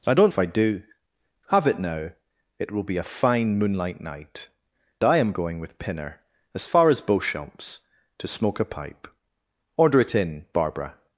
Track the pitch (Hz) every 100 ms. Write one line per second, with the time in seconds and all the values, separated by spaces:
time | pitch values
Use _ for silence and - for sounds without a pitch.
0 | - 131 208 127 90 107 110 98 - _
1 | _ _ _ _ _ 196 147 98 90 80
2 | 80 - _ _ _ _ - 104 92 87
3 | 85 - 127 120 113 101 104 95 90 87
4 | 80 73 76 - - _ _ _ _ _
5 | 117 165 113 90 85 82 80 _ - 82
6 | 73 - _ _ _ - - 170 165 135
7 | - 98 - 80 71 - - - _ _
8 | _ _ - - 107 - 107 - 71 -
9 | - _ _ _ _ _ _ - 160 135
10 | 117 110 87 76 - 87 78 73 71 -
11 | _